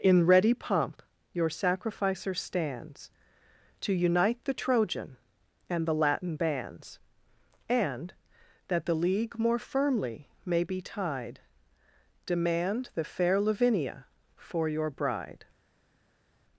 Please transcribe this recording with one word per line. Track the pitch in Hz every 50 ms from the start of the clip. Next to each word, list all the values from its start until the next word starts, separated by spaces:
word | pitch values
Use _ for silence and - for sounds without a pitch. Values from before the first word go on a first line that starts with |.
In | - 190 185 180 170
ready | 165 185 185 185 226 240
pomp | - - - 214 165 131 113 - - - _ _ _ _ _
your | _ 175 165 160
sacrificer | - - - 180 180 185 - 226 - - 202 190 190 - - 196 185
stands, | - - - - 180 160 147 131 117 110 - 143 - - - _ _ _ _ _ _ _ _ _ _ _ _ _ _
To | - - 190
unite | 175 175 170 170 175 180 220 240 - _
the | - 262
Trojan | - - - 254 233 214 175 - 123 95 - 131 - _ _ _ _ _ _ _ _ _
and | _ 180 165 165
the | 165 156
Latin | 156 156 147 143 - - 180 160
bands, | 147 170 160 147 131 110 85 80 - - - - - _ _ _ _ _ _ _ _ _ _ _ _ _
And, | - 247 247 196 143 127 120 151 185 - _ _ _ _ _ - _ _ _ _
that | - 180 170 -
the | - 170
league | 160 165 180 185 208 233 220 -
more | 220 220 233 233
firmly | 233 - - - 269 285 294 262 214 135 120 113 - 143 _ _ _ _
may | 180 175 170 175
be | 170 185 185
tied, | 180 - - 208 190 165 143 131 120 110 139 - _ _ _ _ _ _ _ _ _ _ _ _ _ _ _ _ _
Demand | - 175 170 170 175 165 170 175 185 214 247 254 - _
the | - 156
fair | - - - 180 175 190 202
Lavinia | 208 214 214 - 240 247 233 175 143 113 - - - _ _ _ _ _ _
for | - - - - 165 160 156
your | 151 156 156 156
bride. | 143 - 147 131 113 95 76 - - - - _ _ _ _ _ _ _ _ _ _ _ _ _ _ _ _ _ _ _ _ _ _